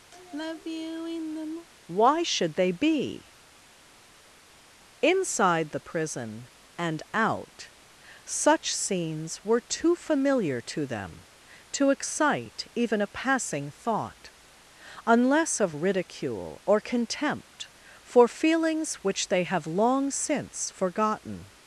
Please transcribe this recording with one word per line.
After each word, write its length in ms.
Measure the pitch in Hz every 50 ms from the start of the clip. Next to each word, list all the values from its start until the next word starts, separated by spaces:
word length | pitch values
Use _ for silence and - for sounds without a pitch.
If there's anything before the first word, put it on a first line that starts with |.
| - - - - - - - 294 320 320 330 320 - 330 320 320 320 320 320 320 330 330 330 330 320 311 311 320 311 311 320 339 330 - - - -
Why 360 | - 170 196 220 254 302 339
should 320 | 349 - - - 190 165 151
they 180 | - 185 185
be? 640 | 180 170 294 311 320 285 175 107 - - - - - - - - - - - - - - - - - - - - - - - - - - - - - - - - - - - - - -
Inside 680 | - 294 370 381 370 - - - 208 180 170 165 160 151
the 100 | - 139
prison, 680 | - - - 170 160 151 - 147 120 113 107 113 123 - - - - - - -
and 240 | 175 165 160 151 - -
out, 580 | - 208 226 190 120 95 98 - - - - - - - - - - - - - - - -
such 500 | - - - - 294 311 320 - - -
scenes 720 | - - - 196 180 170 160 156 156 160 160 - - -
were 160 | 202 226 240
too 340 | - - - - - 330 349
familiar 680 | - - - 311 277 269 277 269 254 202 147 131 120
to 240 | - - - 160 147
them, 400 | 131 120 104 87 85 78 82 - - - - - - - - - -
to 180 | - - 277 277
excite 800 | 277 - - - - - 311 285 214 131 117 110 - - - - -
even 260 | - 240 214 233 208
a 60 | 202
passing 640 | - - - - 247 269 247 - - - 143 143 143
thought, 600 | - - - 240 214 180 127 101 - - - - - - - - - - - - - - - - - - -
unless 540 | 226 233 233 247 262 277 311 330 - - -
of 160 | 220 175 156
ridicule 880 | 143 160 196 196 185 170 - - - - 135 117 95 87 80 71 - -
or 140 | - 208 214
contempt 880 | - - 247 240 233 - - - 285 294 180 95 - - - - - - - - - - - -
for 260 | - - - 247 240
feelings 680 | 233 - - - 320 330 330 320 320 320 311 320 - -
which 340 | - - 196 190 - - -
they 140 | 202 185 175
have 240 | - 190 175 151
long 440 | 160 160 185 220 240 262 269 277 277
since 600 | - - - - 302 220 113 - - - - -
forgotten. 760 | - - 196 180 175 220 214 214 214 - - 107 101 90 85 - - - -